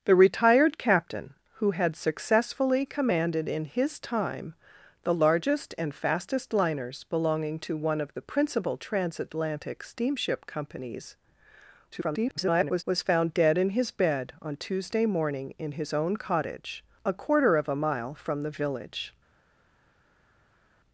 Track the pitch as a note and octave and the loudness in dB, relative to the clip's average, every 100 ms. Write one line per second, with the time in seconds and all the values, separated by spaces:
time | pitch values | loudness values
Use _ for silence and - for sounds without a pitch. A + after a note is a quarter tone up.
0 | - F#3 F#3+ F#3+ A#3 B3 D#4 - B3 F#3 | 6 8 8 8 6 6 4 2 2 2
1 | - G2+ D2+ - _ - G#3 E3+ E3+ D#3+ | 2 -8 -8 -18 _ -2 -2 0 -2 0
2 | D#3+ D3+ - A3 A#3+ - C4 B3+ C#4 - | -4 -4 2 2 2 -2 0 0 -2 -2
3 | B3+ E3+ E3+ D#3+ D#3 D3+ D#3 A#3+ C#4+ - | 0 0 0 -2 -2 -4 -4 -2 -4 -4
4 | - A#3 D#3 C3+ D#3+ - - - - _ | -6 -4 -4 -6 -12 -16 -20 -20 -20 _
5 | - E3+ D#3 E3 C4+ C#4+ - - D#3 - | -2 4 4 4 0 -2 -4 -6 -6 -4
6 | D3 E3 - C4 - G#3+ E3+ D3 B2 C3+ | -2 -2 -2 -6 -2 0 0 -2 -6 -12
7 | - E3 D#3+ D#3 D#3 D#3+ - D#3 D#3 D#3 | -6 -2 0 0 -4 -6 -6 -4 -2 -2
8 | C#3+ - - C#4+ D4 A3+ E3+ C3 - G3+ | -4 -10 -6 -2 0 -2 -4 -6 -4 -2
9 | F3 - - D#3+ D#3+ D3+ - B2 - - | -2 -4 -8 -4 -4 -4 -8 -10 -14 -6
10 | A#3+ C#4+ - C#3 - D#3 D3 - B2+ - | -4 -2 -4 -6 -6 -10 -8 -10 -10 -10
11 | - - _ _ _ - - - _ - | -12 -20 _ _ _ -20 -20 -20 _ -6
12 | E3+ D3+ A#3+ - F#3 E3+ D3 F3+ - F3+ | -4 -2 -2 -2 2 2 2 -2 -2 -2
13 | - E3+ E3 E3+ D#3 E3 F#3+ G#3 A#3+ - | 0 2 2 4 6 6 4 0 -2 0
14 | F3 C#3 B2+ - D#3+ C#3+ - F#3+ F#3 A3 | 0 2 -6 -10 -10 -8 -4 -4 -2 0
15 | A3+ F3 D#3 C#3 C3+ - D#3 C#3+ D3+ D3 | 2 2 0 -2 -8 -8 -8 -6 -2 0
16 | E3 G#3+ - E3+ A#2+ C2 - - _ _ | 0 -2 0 0 0 -8 -12 -14 _ _
17 | - F#3 - D4+ C4 D#3 D3+ C#3 D#3 C3 | -4 -4 2 4 6 4 2 -2 0 -2
18 | A#2+ D3+ - D3 D3+ C#3+ D3 B2+ G#2 - | -6 -8 -6 -4 -4 -2 -4 -4 -8 -10
19 | - _ _ _ _ _ _ _ _ _ | -12 _ _ _ _ _ _ _ _ _
20 | _ _ _ _ _ _ _ _ _ | _ _ _ _ _ _ _ _ _